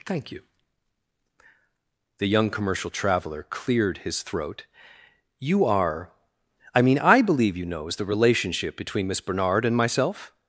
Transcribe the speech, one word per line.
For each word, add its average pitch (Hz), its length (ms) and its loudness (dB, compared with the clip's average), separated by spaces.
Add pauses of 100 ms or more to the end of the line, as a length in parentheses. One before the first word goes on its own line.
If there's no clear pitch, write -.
"Thank 165 260 -6
you." 92 120 -14 (1800)
The 101 80 0
young 107 220 2
commercial 98 420 -4
traveler 82 520 -2
cleared 110 560 -2
his - 220 -4
throat. 82 440 -8 (720)
"You 180 260 0
are 90 460 0 (640)
I 123 60 6
mean, 131 180 4
I 214 220 6
believe 120 360 2
you 90 80 -6
knows 85 300 -6
the 104 100 -6
relationship 104 720 0
between 98 300 -4
Miss 95 140 -2
Bernard 95 440 0
and 117 100 2
myself?" 127 560 0 (160)